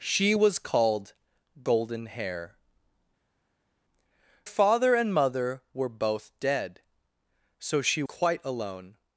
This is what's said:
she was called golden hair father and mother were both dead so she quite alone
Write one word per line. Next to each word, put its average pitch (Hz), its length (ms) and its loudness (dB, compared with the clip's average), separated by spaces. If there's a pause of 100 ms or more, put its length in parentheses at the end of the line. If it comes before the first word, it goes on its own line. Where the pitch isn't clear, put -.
she 202 300 2
was 208 260 4
called 110 540 0 (500)
golden 117 440 0
hair 92 500 -8 (1900)
father 254 500 4
and 233 180 0
mother 131 480 0 (120)
were 131 140 -4
both 110 540 -4
dead 120 400 -4 (760)
so - 240 -4
she 147 220 -2
quite 170 420 -2
alone 101 540 -8 (180)